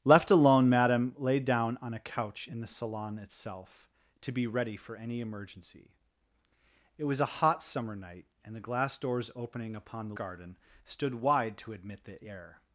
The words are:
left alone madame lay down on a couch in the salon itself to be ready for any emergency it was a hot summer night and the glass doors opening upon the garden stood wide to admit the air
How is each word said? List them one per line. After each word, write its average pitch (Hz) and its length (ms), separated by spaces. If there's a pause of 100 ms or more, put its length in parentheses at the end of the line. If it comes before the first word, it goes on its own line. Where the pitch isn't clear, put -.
left 156 280
alone 135 360
madame 123 520
lay 135 200
down 123 400
on 120 140
a 113 60
couch - 480
in 117 160
the 110 80
salon 107 500
itself 95 720 (320)
to 135 100
be 123 160
ready 113 300
for - 180
any 117 240
emergency 104 720 (1040)
it 151 80
was 139 140
a 143 60
hot - 400
summer 113 320
night 90 280 (200)
and 107 100
the 113 60
glass 123 360
doors 123 380
opening 117 400
upon 107 340
the 104 60
garden 90 420 (280)
stood 135 300
wide 117 440
to 110 140
admit 98 320
the - 180
air 90 380 (140)